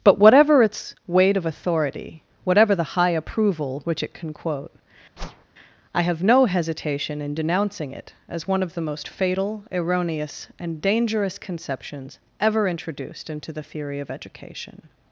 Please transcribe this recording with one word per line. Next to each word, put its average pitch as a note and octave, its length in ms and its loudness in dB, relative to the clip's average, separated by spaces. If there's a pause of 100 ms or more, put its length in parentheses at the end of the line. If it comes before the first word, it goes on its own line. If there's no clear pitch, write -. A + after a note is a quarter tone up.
But G3+ 140 8
whatever C4+ 460 8
its - 320 -2 (100)
weight F#3 320 4
of E3+ 80 -2
authority, D#3 760 -4 (200)
whatever G3+ 300 4
the E3+ 240 -2
high F3+ 140 4
approval D#3 720 -2
which E3 180 -2
it - 140 -8
can D#3 180 -8
quote, D3 380 -6 (1200)
I F3 80 0
have E3+ 220 0
no B3 220 6
hesitation D#3 760 -2
in D3 140 -6
denouncing E3 560 -2
it - 240 -14 (160)
as E3+ 180 -8
one F#3+ 140 0
of F3 120 -4
the E3+ 80 -4
most D3+ 280 -6
fatal, G3 600 -4
erroneous, E3+ 760 -4 (100)
and E3 220 -6
dangerous G#3 580 -2
conceptions C#3+ 800 -10 (220)
ever G#3+ 280 0
introduced D#3+ 600 -8
into D3+ 220 -8
the D3+ 120 -8
theory C#3+ 360 -8
of C#3 100 -10
education. - 760 -14 (280)